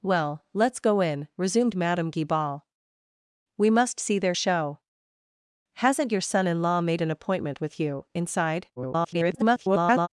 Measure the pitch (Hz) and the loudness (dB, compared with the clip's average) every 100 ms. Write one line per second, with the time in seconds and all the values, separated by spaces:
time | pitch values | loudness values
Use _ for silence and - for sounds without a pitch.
0 | 196 180 147 151 _ 190 240 - 220 208 | 0 0 0 -6 _ 0 0 2 0 2
1 | 170 143 151 - 185 226 240 185 170 175 | 0 -2 -8 -4 0 2 0 0 0 0
2 | 165 160 151 156 147 139 _ _ _ _ | -2 -4 -2 -2 -2 -8 _ _ _ _
3 | _ _ _ _ _ - 214 226 247 - | _ _ _ _ _ 0 4 4 2 -2
4 | - 202 185 175 196 175 147 151 _ _ | -2 0 0 0 0 0 -2 -8 _ _
5 | _ _ _ _ _ _ _ - 247 277 | _ _ _ _ _ _ _ 0 0 2
6 | 269 202 - 196 185 170 170 175 170 165 | 0 -2 0 0 2 0 0 0 0 0
7 | 165 156 - 185 147 139 156 - 151 139 | -2 -4 -4 -4 -4 -6 -8 -4 -4 -4
8 | - 170 170 - 165 160 - - 127 165 | -8 -6 -4 -2 -2 -4 -8 -10 -4 -4
9 | 170 170 170 - 220 247 190 190 175 247 | -2 0 -2 2 0 2 2 2 4 2
10 | 175 | 0